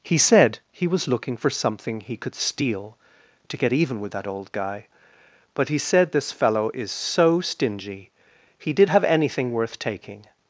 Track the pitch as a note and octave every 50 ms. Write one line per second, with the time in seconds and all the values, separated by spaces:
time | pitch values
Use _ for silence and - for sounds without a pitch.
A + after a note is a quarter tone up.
0 | _ - F3 D3+ - - A#3 G#3 C#3+ A2+ G#2+ - _ _ _ - F3+ E3+ F3+ F3+
1 | - - B2 A2 - - B2 A2+ - C#3+ - - - A#2+ G#2+ G2+ - A#2+ A2+ A2
2 | G#2 - A#2 G#2+ - C#3 - - - - - - C#3 B2+ G#2+ G2 G2+ G#2+ G#2+ _
3 | _ _ _ _ _ _ _ _ _ _ - - - A#2+ A#2+ D3+ E3+ C3 B2+ G#2
4 | G2+ G2+ G#2 G2 - G2+ G2 G2 G2 - - G#2 G2 G2 G2+ G#2 - _ _ _
5 | _ _ _ _ - _ _ _ _ _ _ - C3+ C3 D3+ C#3+ - - - F3+
6 | F3+ - - D3 - - - - C#3+ A2+ A2 A2 G#2+ A2 - C3 A2+ G2 - -
7 | - - - - E3+ E3 E3 F3+ F3 - - - C#3+ A#2 G2+ G2+ G2+ G2+ G2 G2
8 | F#2+ _ _ _ _ _ _ _ _ _ _ _ - D#3+ C#3+ - G3 F#3 E3 G3+
9 | F#3 - E3 D#3+ D#3 C3+ - - C3 B2 A#2+ A2+ A2+ A2+ - - - A#2 G#2 F#2+
10 | - - G2+ G#2 G#2 _ _ _ _